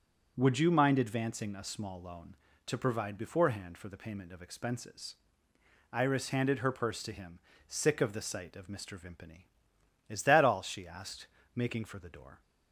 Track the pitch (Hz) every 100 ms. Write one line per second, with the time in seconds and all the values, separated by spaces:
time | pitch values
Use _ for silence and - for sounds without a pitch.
0 | _ _ _ - 131 123 165 165 143 135
1 | 113 113 117 - 107 98 98 - 101 92
2 | 90 87 85 92 _ _ - 127 131 113
3 | 104 98 110 160 165 107 90 87 104 92
4 | 110 101 87 90 87 - 120 120 - -
5 | - - _ _ _ _ _ _ _ 117
6 | 131 131 - 135 135 135 131 127 117 107
7 | - 101 90 87 _ - _ - 156 147
8 | 123 104 - 101 85 98 95 101 - 95
9 | 87 85 82 82 _ _ _ _ _ _
10 | _ 107 - 156 139 95 - - 87 82
11 | 95 - - _ _ - 120 117 107 101
12 | 87 80 65 - _ _ _